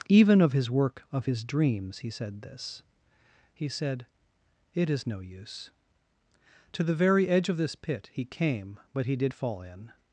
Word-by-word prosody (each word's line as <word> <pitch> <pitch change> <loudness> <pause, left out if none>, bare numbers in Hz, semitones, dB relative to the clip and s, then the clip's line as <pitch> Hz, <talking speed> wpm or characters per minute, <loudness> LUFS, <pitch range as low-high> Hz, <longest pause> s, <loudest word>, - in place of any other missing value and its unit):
Even 205 -1 +10
of 160 -5 +5
his 135 -4 +1
work 135 +1 0
of 135 -2 -4
his 125 -4 -2
dreams 120 -8 -1
he 115 - -8
said 105 -2 -9
this. - - -11 0.7
He 150 -3 -6
said: 130 -3 -4 0.7
"It 175 -2 +1
is 140 -5 -1
no 115 -6 -5
use." 95 +3 -13 1.0
To - - -1
the 170 0 +1
very 190 +2 +5
edge 180 +1 +3
of 190 - 0
this 160 -4 -2
pit 130 -10 -7
he 130 - -5
came 120 - -3
but 135 -1 -2
he 135 +2 0
did 135 0 -1
fall 115 -9 -5
in. 90 +5 -16
135 Hz, 180 wpm, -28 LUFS, 110-160 Hz, 1.0 s, Even